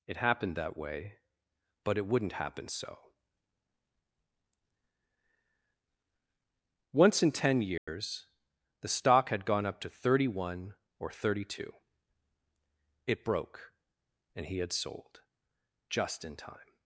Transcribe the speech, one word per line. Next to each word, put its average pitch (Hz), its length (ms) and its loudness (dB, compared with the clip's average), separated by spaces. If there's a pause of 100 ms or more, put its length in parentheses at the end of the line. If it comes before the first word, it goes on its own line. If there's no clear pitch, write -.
"It - 100 -8
happened 120 380 0
that 82 220 -4
way, 76 420 -8 (640)
but 104 140 0
it 101 100 -2
wouldn't 107 260 0
happen - 340 -6
so - 320 -10 (4000)
once 185 320 8
in 160 80 6
ten 135 300 2
years. 90 640 -6 (560)
The - 140 -4
stock 127 340 6
had 101 160 -2
gone 104 220 2
up 98 140 -6
to - 80 -10
thirty 135 380 2
one 92 460 -4 (240)
or - 140 -6
thirty 104 340 -2
two - 280 -10 (1300)
it 117 200 -2
broke, - 480 -4 (600)
and 78 120 -8
he 92 100 -6
had 90 160 -4
sold - 480 -10 (680)
just - 360 -4
in 78 100 -10
time." - 360 -18 (140)